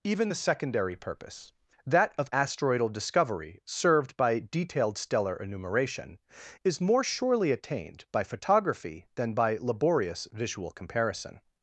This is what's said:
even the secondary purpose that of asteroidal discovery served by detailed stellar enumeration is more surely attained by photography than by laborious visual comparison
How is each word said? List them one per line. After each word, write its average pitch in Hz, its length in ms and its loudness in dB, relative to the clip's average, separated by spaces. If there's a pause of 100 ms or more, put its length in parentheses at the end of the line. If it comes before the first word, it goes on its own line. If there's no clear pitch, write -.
even 208 280 2
the 180 60 -2
secondary 113 600 0
purpose - 560 -12 (340)
that 170 340 4
of 139 120 -2
asteroidal 131 580 2
discovery 104 760 -2
served 156 500 2
by 117 240 2
detailed 117 580 -2
stellar 98 400 0
enumeration 98 840 -4 (440)
is 175 160 0
more 226 240 4
surely 240 480 0
attained 110 600 -6
by 107 120 2
photography 120 920 0
than 117 180 -2
by 110 260 2
laborious 120 720 0
visual 107 400 -6
comparison 95 680 -4 (220)